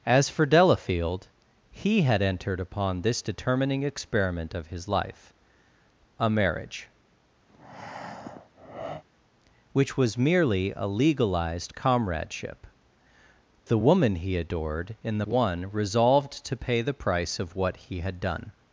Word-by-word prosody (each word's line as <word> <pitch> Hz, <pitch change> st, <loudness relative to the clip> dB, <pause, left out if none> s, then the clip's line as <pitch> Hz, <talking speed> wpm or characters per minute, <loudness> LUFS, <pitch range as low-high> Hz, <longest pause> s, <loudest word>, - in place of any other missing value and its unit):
As 130 Hz, +2 st, +5 dB
for 155 Hz, +2 st, +2 dB
Delafield, 95 Hz, -, +4 dB, 0.4 s
he 205 Hz, +1 st, +1 dB
had 110 Hz, -, +3 dB
entered 95 Hz, 0 st, -2 dB
upon 95 Hz, -1 st, -4 dB
this 115 Hz, +2 st, +1 dB
determining 135 Hz, +6 st, -1 dB
experiment 95 Hz, -, -2 dB
of 80 Hz, -3 st, -8 dB
his 90 Hz, -1 st, -10 dB
life -, -, -3 dB, 0.9 s
a 115 Hz, -, +3 dB
marriage, 100 Hz, -7 st, -1 dB, 2.9 s
which 135 Hz, 0 st, +1 dB
was 120 Hz, -4 st, +2 dB
merely 125 Hz, -, +3 dB
a -, -, -4 dB
legalized 100 Hz, -, 0 dB
comradeship, 115 Hz, -11 st, -2 dB, 1.0 s
the 115 Hz, -, +3 dB
woman 125 Hz, -, +5 dB
he 95 Hz, +2 st, -4 dB
adored 85 Hz, +4 st, -5 dB
in 110 Hz, -2 st, -3 dB
the 105 Hz, -, -2 dB
one 105 Hz, -6 st, 0 dB
resolved 120 Hz, +7 st, +2 dB
to 135 Hz, -, -5 dB
pay 115 Hz, 0 st, -1 dB
the 140 Hz, +5 st, -2 dB
price 85 Hz, -8 st, -2 dB
of 95 Hz, -3 st, -7 dB
what 95 Hz, -1 st, -2 dB
he 95 Hz, -3 st, -10 dB
had 90 Hz, +1 st, -6 dB
done. -, -, -5 dB
105 Hz, 120 wpm, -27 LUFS, 90-130 Hz, 2.9 s, As